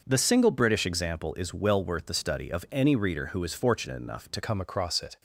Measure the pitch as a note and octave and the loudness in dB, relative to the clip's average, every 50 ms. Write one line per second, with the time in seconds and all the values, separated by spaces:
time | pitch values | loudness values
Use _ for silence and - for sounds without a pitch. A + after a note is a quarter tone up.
0 | _ - B2+ B2+ - - B3 B3+ B3 A3 C#3+ B2+ B2 A2 A2 G2 - F#2+ E2+ E2+ | _ 2 2 2 4 4 6 6 6 6 6 6 4 4 4 2 2 -2 -2 -2
1 | F2+ E2 E2 D#2 - D#2+ - - F#2 - - F2 F#2+ G#2 G#2 G2 F2+ F2 F2 D#2+ | -2 -2 -4 -4 -4 -6 -4 -4 -6 -6 -4 0 2 4 4 2 2 -2 -4 -4
2 | - - E2+ - - F2 D2+ C2+ C#2+ - D2 F2+ - _ - C#3 C3 D3+ C#3+ A2+ | -4 -4 -6 -4 -2 -2 -4 -4 -4 -6 -6 -6 -6 _ -2 2 4 4 4 2
3 | G2+ F#2+ E2 C#2+ C2+ - - F#2+ F2 E2+ - - - B2 A2 - - C2 B1+ B1 | 2 0 -2 -2 -6 -4 -4 -4 -4 -4 -4 0 2 2 2 0 -2 -8 -8 -8
4 | A#1+ A#1+ A1+ - - - - - - - A2 F#2+ F#2 - - G2+ F2+ E2+ - - | -8 -10 -10 -12 -12 -10 -10 -8 -4 -4 -4 -4 -4 -4 -4 -4 -4 -2 -4 -6
5 | - - - _ | -6 -6 -14 _